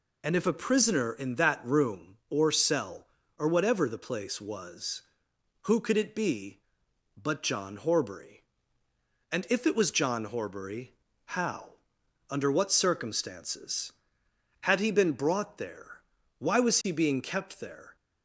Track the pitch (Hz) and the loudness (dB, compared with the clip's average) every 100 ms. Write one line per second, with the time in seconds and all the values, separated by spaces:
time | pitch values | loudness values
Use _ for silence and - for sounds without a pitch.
0 | _ _ 151 175 185 - - 262 226 165 | _ _ -2 0 0 -2 2 4 6 4
1 | 117 - 131 120 160 139 120 147 131 95 | 0 -4 -6 2 2 2 2 2 2 -2
2 | 85 98 _ 143 156 - - 143 98 85 | -14 -20 _ 2 2 4 2 0 -2 -12
3 | _ _ _ _ 151 170 202 214 135 110 | _ _ _ _ 2 4 2 2 0 -2
4 | - 117 98 - 104 101 90 90 - - | -8 -8 -6 -8 -8 -10 -10 -10 -10 -10
5 | _ _ _ _ _ _ - 220 - 214 | _ _ _ _ _ _ 0 2 4 0
6 | 214 214 214 110 98 - _ _ _ _ | 0 -2 -2 -2 -6 -18 _ _ _ _
7 | _ - 120 151 - 117 98 104 156 170 | _ -8 -4 -4 -2 -4 -6 -4 2 2
8 | 113 92 - - _ _ _ _ _ _ | 2 -8 -16 -20 _ _ _ _ _ _
9 | _ _ _ 170 185 240 320 233 170 - | _ _ _ -4 0 2 2 2 2 2
10 | 139 120 107 117 104 98 95 110 127 _ | 0 0 -4 -4 -4 -6 -8 -8 -10 _
11 | _ _ - 180 170 104 - - _ _ | _ _ -8 -4 -2 -4 -14 -20 _ _
12 | _ _ _ 139 139 143 202 - 185 165 | _ _ _ 0 2 2 2 2 2 0
13 | 113 - - 90 - - - - - _ | -4 -6 -6 -10 -10 -10 -6 -8 -8 _
14 | _ _ _ _ _ _ - 190 220 196 | _ _ _ _ _ _ 0 2 4 4
15 | 185 120 143 190 202 - 92 - - - | 2 2 0 0 -4 -8 -12 -12 -18 -20
16 | _ _ _ _ 135 220 240 - 196 156 | _ _ _ _ 0 2 4 2 0 0
17 | 156 131 - 185 - - 101 78 - _ | 2 2 -2 -6 -6 -14 -14 -14 -20 _
18 | _ _ | _ _